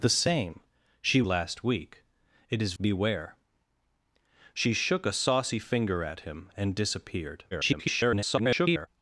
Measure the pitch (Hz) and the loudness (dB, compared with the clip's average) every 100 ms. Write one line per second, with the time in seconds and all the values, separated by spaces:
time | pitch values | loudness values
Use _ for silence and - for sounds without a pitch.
0 | 120 - 170 165 90 78 _ _ _ _ | 4 2 2 0 -2 -8 _ _ _ _
1 | - 131 104 90 85 - 117 110 76 - | 2 2 4 2 0 -4 -2 -2 -4 -20
2 | _ _ _ _ _ 113 104 90 104 92 | _ _ _ _ _ -2 -2 0 0 2
3 | 107 95 78 - _ _ _ _ _ _ | 0 -2 -8 -16 _ _ _ _ _ _
4 | _ _ _ _ - - 123 110 - 180 | _ _ _ _ -16 -2 0 0 0 0
5 | 107 - - 131 127 113 - 123 107 90 | -2 0 2 2 0 -6 -2 0 0 0
6 | 80 80 - 78 - - 101 98 104 92 | -4 -8 -12 -12 -14 -2 -2 0 -2 -4
7 | - 95 76 - - 85 - 76 - - | -6 -8 -8 -12 -8 -4 0 0 -2 2
8 | 120 104 - 113 123 120 175 170 85 _ | 2 2 0 0 2 2 2 2 -2 _